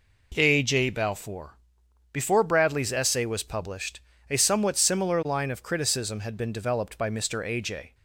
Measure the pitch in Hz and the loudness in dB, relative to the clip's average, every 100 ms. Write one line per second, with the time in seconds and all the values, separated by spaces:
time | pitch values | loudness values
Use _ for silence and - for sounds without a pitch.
0 | _ _ _ - 151 147 123 131 127 110 | _ _ _ 2 4 4 4 2 0 0
1 | 107 98 - 92 73 - _ _ _ _ | -2 -2 -8 -10 -12 -18 _ _ _ _
2 | _ 143 - 202 180 165 160 143 117 127 | _ -6 2 4 6 4 4 2 0 0
3 | 131 127 117 110 - 110 98 98 - - | 0 0 0 -2 -4 -6 -6 -8 -10 -12
4 | - _ - 139 - 208 202 - - 185 | -20 _ -4 0 2 4 2 2 2 2
5 | 190 175 156 139 139 123 - 170 143 131 | 2 0 0 -2 -2 -6 -4 -2 0 -2
6 | 107 107 110 107 117 110 110 120 104 - | -2 -6 -8 -4 -4 -2 -2 0 -2 -4
7 | 110 110 - 113 98 120 110 90 71 _ | -4 -2 -2 -4 -4 -4 -4 -8 -12 _